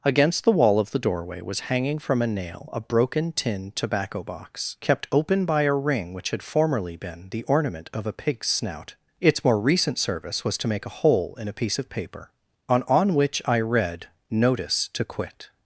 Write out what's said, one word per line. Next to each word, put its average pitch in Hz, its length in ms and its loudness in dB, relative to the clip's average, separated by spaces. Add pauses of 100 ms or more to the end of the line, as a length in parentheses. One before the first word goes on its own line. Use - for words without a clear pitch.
Against 143 420 4
the 233 60 8
wall 113 280 6
of 104 100 0
the - 100 -2
doorway 90 420 -2
was 98 280 -8
hanging 135 300 0
from 123 240 0
a 117 40 0
nail 95 460 -6
a - 80 -4
broken 139 500 2
tin 101 440 -4
tobacco 104 480 -2
box, - 580 -10
kept - 300 0
open 185 340 2
by 156 160 2
a 143 140 2
ring 139 360 -2
which 92 200 -6
had 104 100 -4
formerly 117 560 0
been 87 320 -10
the 113 140 -6
ornament 135 500 0
of 107 140 -4
a 104 60 -4
pig's - 340 -4
snout. 80 480 -6 (240)
Its 170 240 4
more 117 160 6
recent 139 400 0
service 85 440 -6
was 104 140 -2
to - 100 -4
make 104 200 -2
a - 80 -12
hole 110 400 2
in 110 120 -8
a 101 60 -6
piece - 240 -4
of 131 120 -8
paper, 82 420 -10 (360)
on 123 200 4
on 180 260 4
which 143 320 2
I 120 140 2
read, 110 480 0 (240)
"Notice 113 600 2
to - 120 -4
quit." - 460 -10 (140)